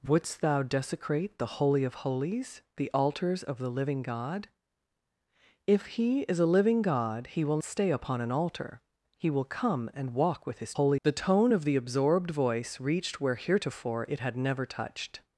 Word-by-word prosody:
"Wouldst 155 +4 +1
thou 145 -3 +3
desecrate 150 +7 -2
the - - -5
holy 140 -2 +4
of 125 -1 -2
holies, 170 - -4
the 140 -1 -3
altars 145 +7 +1
of 140 -3 -6
the 130 0 -3
living 135 +2 -2
God?" 130 - -5 1.2
"If 200 0 +5
he 245 +4 +2
is 180 -1 -1
a 170 -1 +5
living 225 +5 +6
God 120 - -1
he 165 - -2
will 150 +1 +1
stay 195 +2 0
upon 130 -3 -1
an 120 0 -3
altar; 160 +6 -3 0.3
he 165 - 0
will 135 -3 0
come 130 - -1
and 135 -3 -6
walk 155 +5 +1
with - - -6
his 115 - -8
holy!" 140 -1 +3
The 150 - +4
tone 200 - +4
of 200 -10 +3
the 145 -1 +3
absorbed 135 +8 +2
voice 125 -7 -1
reached 155 +7 -1
where 135 -3 +1
heretofore 125 - -1
it 145 0 -4
had 125 -1 -4
never 130 0 -1
touched. - - -8
145 Hz, 180 wpm, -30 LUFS, 130-175 Hz, 1.2 s, living